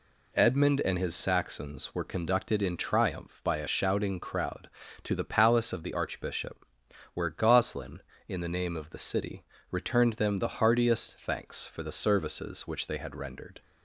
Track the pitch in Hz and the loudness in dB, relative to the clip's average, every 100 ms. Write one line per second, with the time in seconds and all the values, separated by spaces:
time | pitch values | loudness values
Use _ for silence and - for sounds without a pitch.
0 | _ _ _ - 107 131 143 139 - 92 | _ _ _ 2 4 4 4 4 2 0
1 | 90 - - 90 - - 73 73 - 90 | 0 0 2 0 0 -6 -6 -6 -4 -4
2 | 82 92 85 95 - 104 98 87 - 113 | -4 -4 0 -2 0 0 0 -2 0 2
3 | 107 80 - - - 78 76 - 95 101 | 2 -2 -12 -6 -2 -2 -2 -2 0 0
4 | 101 92 - 92 80 - - - - - | 0 -4 -4 -4 -4 -6 -16 -20 -20 -16
5 | - 87 - - 113 120 - 90 82 87 | -4 -2 0 4 4 4 2 -4 -4 -2
6 | 82 - 76 - - - _ _ _ - | -4 -4 -6 -4 -8 -12 _ _ _ -20
7 | - - 85 - 110 123 113 - 65 69 | -10 -4 -4 2 6 6 6 -4 -8 -14
8 | _ - - 92 85 87 90 85 76 - | _ -20 -6 -4 -2 -2 -2 -4 -6 -2
9 | - 87 - - _ - _ 90 - 120 | 0 0 -2 -10 _ -20 _ -4 0 2
10 | 120 107 107 98 113 - 110 120 120 113 | 2 2 0 2 -2 2 4 4 4 2
11 | - - - 65 - - - - 87 - | 0 -6 -6 -6 -6 -6 -6 -6 -2 2
12 | 110 101 78 - 76 71 - 78 - 78 | 4 2 2 -2 -4 -6 -6 -6 -4 -4
13 | 76 69 69 65 - - _ _ | -6 -6 -8 -8 -14 -18 _ _